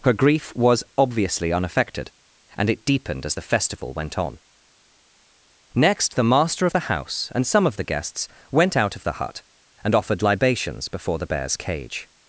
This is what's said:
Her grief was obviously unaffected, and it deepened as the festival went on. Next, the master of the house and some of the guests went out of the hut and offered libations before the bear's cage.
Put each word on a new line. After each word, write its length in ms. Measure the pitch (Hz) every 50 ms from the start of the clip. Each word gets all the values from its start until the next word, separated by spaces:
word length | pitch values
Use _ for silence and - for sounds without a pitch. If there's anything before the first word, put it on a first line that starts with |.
| -
Her 100 | 131 117
grief 420 | - 135 147 151 160 - - -
was 280 | 131 120 120 120 113 - _ _
obviously 560 | - 135 127 117 113 98 87 - - 85 82 85
unaffected, 580 | 90 92 85 - 135 120 - - - 65 - _ _ _ _ _ _ _ _ -
and 120 | - 104 104
it 160 | 110 - _
deepened 400 | - 139 131 _ - 76 67 69
as 100 | 76
the 80 | - -
festival 520 | - - 120 117 - - - - - 64
went 260 | 67 78 78 78 - -
on. 200 | 90 69 58 - _ _ _ _ _ _ _ _ _ _ _ _ _ _ _ _ _ _ _ _ _ _ _ _ _ _ -
Next, 420 | 120 143 185 208 - - - -
the 80 | - 117
master 420 | 113 123 139 160 165 - - 185
of 100 | 175
the 80 | - 175 - -
house 400 | 104 73 - - - - - - -
and 120 | 123 131
some 200 | - - 208 196
of 100 | 151 107
the 80 | - 85
guests 440 | - 80 73 - - - - - - - - - _
went 260 | - 147 175 190 -
out 200 | 127 107 98 -
of 60 | -
the 100 | - 85
hut 300 | - - 69 - - - _ _ _ _ _ _ _ _
and 120 | - 104 107
offered 280 | 110 - - 107 87
libations 680 | 104 104 101 98 131 127 127 - - 78 60 57 - -
before 300 | - 90 - - 85 78
the 80 | 78
bear's 300 | - 80 69 67 65 -
cage. 520 | - - - 85 73 64 58 - - - _ _ _ _